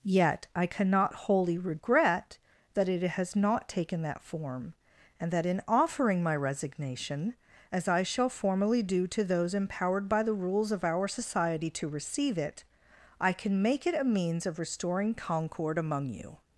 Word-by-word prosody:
Yet 190 -6 +3
I 175 0 +2
cannot 195 +1 +2
wholly 185 -4 +3
regret 180 - +2 0.4
that 200 -2 +2
it 180 -1 0
has 180 +1 -2
not 205 +3 +2
taken 175 -2 -3
that 150 -3 -5
form, 140 -3 -8 0.5
and 165 0 -3
that 170 -1 +1
in 180 +2 0
offering 235 - +3
my 160 -2 +2
resignation, 140 - -4 0.4
as 185 0 -1
I 175 +1 +4
shall 250 +7 +1
formally 205 +1 +1
do 185 -1 +1
to 215 +3 0
those 180 0 0
empowered 195 0 -1
by 215 0 +3
the 220 -1 +1
rules 200 +3 0
of 195 -4 -2
our 175 +4 +1
society 170 -7 -1
to 160 - -5
receive 215 - -2
it, 150 -1 -5 0.6
I 185 0 +4
can 195 +1 -1
make 270 - +2
it 350 - +2
a 290 -3 +1
means 175 -7 +1
of 175 -2 -4
restoring 180 +6 -1
concord 160 -1 -3
among 140 -5 -2
you. 105 - -12
185 Hz, 165 wpm, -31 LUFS, 165-205 Hz, 0.6 s, I